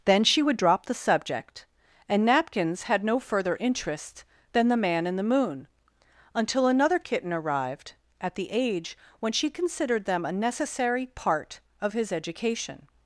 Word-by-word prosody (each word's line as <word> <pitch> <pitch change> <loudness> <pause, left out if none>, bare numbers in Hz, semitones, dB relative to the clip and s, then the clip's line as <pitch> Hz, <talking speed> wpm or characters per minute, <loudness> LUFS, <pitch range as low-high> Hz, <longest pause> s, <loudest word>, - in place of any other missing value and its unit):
Then 195 +2 +7
she 270 +8 +7
would 295 -4 +2
drop 180 -2 +4
the 250 - -2
subject, - - -1 0.4
and 205 +1 +3
napkins 225 - +2
had 205 -3 +1
no 225 +4 +2
further 195 -8 -1
interest 200 -11 -4 0.3
than 235 0 +4
the 240 -1 +3
man 170 -3 +1
in 180 +1 -2
the 195 +4 -1
moon 240 - +1 0.7
until 255 +3 +2
another 285 +7 +4
kitten 235 - -4
arrived 145 -5 -3 0.3
at 180 -1 -5
the 190 -3 -5
age 210 -7 -2 0.2
when 225 0 -2
she 305 +7 +2
considered 305 - -2
them 180 -3 -1
a - - -3
necessary 245 +3 -1
part 255 - -3 0.2
of 210 0 -2
his 225 -3 -2
education. 175 +8 -4
220 Hz, 160 wpm, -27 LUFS, 180-250 Hz, 0.7 s, Then